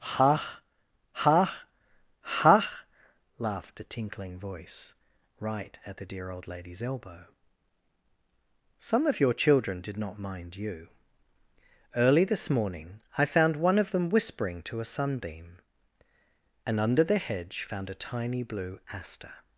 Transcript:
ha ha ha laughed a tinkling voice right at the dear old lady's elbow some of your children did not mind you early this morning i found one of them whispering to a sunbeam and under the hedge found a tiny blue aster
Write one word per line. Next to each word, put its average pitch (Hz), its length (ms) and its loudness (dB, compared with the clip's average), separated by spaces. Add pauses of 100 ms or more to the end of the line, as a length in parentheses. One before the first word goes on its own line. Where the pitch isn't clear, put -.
ha - 580 2 (500)
ha - 540 4 (560)
ha - 640 6 (520)
laughed 101 420 -6
a - 40 -10
tinkling 101 540 -8
voice 90 560 -12 (460)
right 107 460 -6
at 98 140 -10
the 98 80 -10
dear 92 260 -8
old 92 160 -10
lady's 90 340 -10
elbow 110 460 -8 (1500)
some 277 280 0
of 254 140 0
your 127 120 4
children 113 480 2
did 98 160 -8
not 104 220 -6
mind 90 380 -8
you 92 320 -8 (1040)
early 135 300 6
this - 240 -2
morning 95 520 -2 (160)
i 147 80 4
found 160 320 4
one 180 200 2
of 208 140 0
them 180 180 0
whispering 101 540 -2
to - 160 -8
a 113 60 -4
sunbeam 87 760 -6 (1040)
and 110 140 0
under 123 240 4
the 196 160 2
hedge 92 440 -8
found 98 260 -8
a 98 60 -8
tiny 123 480 -6
blue 95 360 -8 (140)
aster - 400 -14 (240)